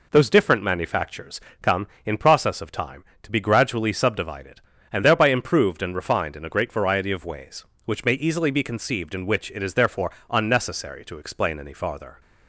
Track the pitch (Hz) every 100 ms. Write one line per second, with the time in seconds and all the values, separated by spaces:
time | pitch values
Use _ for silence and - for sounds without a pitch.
0 | _ 147 147 202 - 117 98 87 82 95
1 | 85 - - - - _ - 92 104 _
2 | - 107 156 151 107 - 82 - 76 67
3 | _ _ - 107 101 107 131 117 110 98
4 | 127 104 80 71 67 - _ _ _ 107
5 | 131 165 147 127 - 165 101 85 90 90
6 | - 113 78 69 80 101 95 110 95 98
7 | 98 92 85 71 65 - _ _ - 107
8 | 123 135 156 160 156 139 135 117 - 110
9 | 80 92 92 104 - 107 98 104 117 -
10 | 90 - _ 113 107 123 - - 73 67
11 | - 78 - - 92 76 71 69 90 71
12 | 65 - _ _